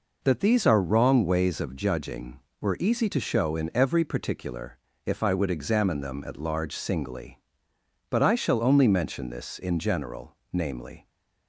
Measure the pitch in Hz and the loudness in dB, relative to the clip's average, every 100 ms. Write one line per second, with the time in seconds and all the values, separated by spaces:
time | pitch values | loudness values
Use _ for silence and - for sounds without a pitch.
0 | _ _ 135 123 202 240 147 107 87 110 | _ _ 0 2 4 4 4 4 4 4
1 | 123 135 85 90 92 82 71 67 101 82 | 4 4 4 4 2 0 -6 -2 0 0
2 | 71 58 62 64 _ _ 101 90 196 233 | -2 -8 -10 -14 _ _ -4 -2 -2 0
3 | 220 127 - 117 80 80 80 - 131 170 | -2 -2 -2 0 0 -2 -2 0 2 2
4 | 165 113 - 90 69 60 60 - _ _ | 0 -2 -4 -6 -6 -8 -10 -16 _ _
5 | - 92 107 95 95 82 71 110 101 73 | -6 -2 0 2 0 -2 0 2 2 0
6 | 69 67 71 65 80 78 80 - - 87 | -4 -6 -8 -6 -4 -2 -4 -6 -2 -2
7 | 64 64 62 - _ _ _ _ _ _ | -2 -8 -12 -18 _ _ _ _ _ _
8 | _ 120 147 240 - 120 117 143 123 95 | _ 0 2 2 0 2 4 4 6 4
9 | 78 - 62 60 - - 90 87 98 87 | 0 -6 -8 -8 -10 -8 -2 -2 0 -2
10 | 64 60 65 _ _ 90 78 62 62 65 | -4 -10 -12 _ _ -2 -2 -6 -10 -16
11 | _ _ _ _ | _ _ _ _